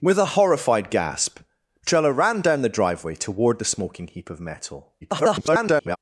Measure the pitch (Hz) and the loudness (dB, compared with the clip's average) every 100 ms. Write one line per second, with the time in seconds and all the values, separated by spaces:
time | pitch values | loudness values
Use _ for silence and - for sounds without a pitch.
0 | 185 190 196 - 196 143 - 110 95 104 | 2 2 2 4 4 4 2 0 0 -2
1 | 80 69 - - _ _ _ _ - 170 | -2 -4 -6 -6 _ _ _ _ 0 2
2 | 151 131 196 226 175 147 120 110 92 85 | 2 2 2 2 0 2 0 2 0 0
3 | 82 78 - 98 120 117 107 - 90 - | -8 -8 -8 2 2 2 -2 -4 -6 -8
4 | 87 87 - 80 82 76 - 71 _ _ | -14 -14 -14 -12 -12 -12 -14 -16 _ _
5 | - - 220 196 - 226 220 151 170 180 | -10 -2 0 0 0 0 2 0 -2 -8